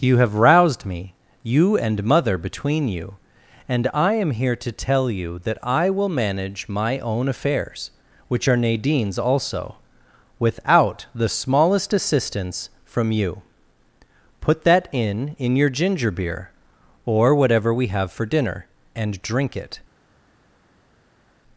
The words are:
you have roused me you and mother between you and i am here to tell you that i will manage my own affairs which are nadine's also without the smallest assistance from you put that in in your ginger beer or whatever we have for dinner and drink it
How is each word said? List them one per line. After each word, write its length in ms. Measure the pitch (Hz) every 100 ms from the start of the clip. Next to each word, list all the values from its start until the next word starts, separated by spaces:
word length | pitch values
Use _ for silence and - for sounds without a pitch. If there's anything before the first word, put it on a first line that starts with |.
you 140 | 127 123
have 160 | 120
roused 500 | 107 120 170 175 127
me 300 | 101 87 98 _ _ _
you 340 | 113 131 185 214
and 260 | 113 104
mother 320 | 104 160 123
between 520 | 92 90 - 143 156 135
you 300 | 87 92 101 _ _ _ - -
and 180 | 123 117
i 220 | 147 175
am 160 | 220 175
here 240 | 113 131
to 160 | 117 120
tell 400 | - - 135 131
you 280 | 98 85 87
that 160 | 110 110
i 300 | 123 135 185
will 180 | 196 202
manage 560 | 151 107 98 98 98 -
my 300 | 101 110 135
own 320 | 120 110 135
affairs 640 | 127 143 139 87 - - _ _ _ _
which 220 | 120 -
are 80 | 120
nadine's 640 | 117 117 127 151 104 92
also 580 | 110 135 - 90 87 - _ _ _ _ _ _
without 640 | 117 - - 165 110 - -
the 140 | 113 113
smallest 640 | - 123 135 170 196 -
assistance 760 | 202 - 143 - 104 92 - - _ _
from 240 | - 113
you 300 | 110 95 87 _ _ _ _ _ _ _ _ _ _
put 240 | - 165
that 240 | 170 180 -
in 420 | 131 110 101 143 -
in 160 | 123 131
your 140 | 143
ginger 420 | 131 185 180 117
beer 380 | 90 85 85 92 _ _ _ _ _
or 300 | - 110 120
whatever 400 | 147 131 113 110
we 140 | 117 120
have 260 | 98 95
for 140 | - 110
dinner 400 | 156 113 92 - _ _ -
and 240 | 107 95
drink 340 | - 120 139 -
it 240 | 82 - _ _ _ _ _ _ _ _ _ _ _ _ _ _ _ _ _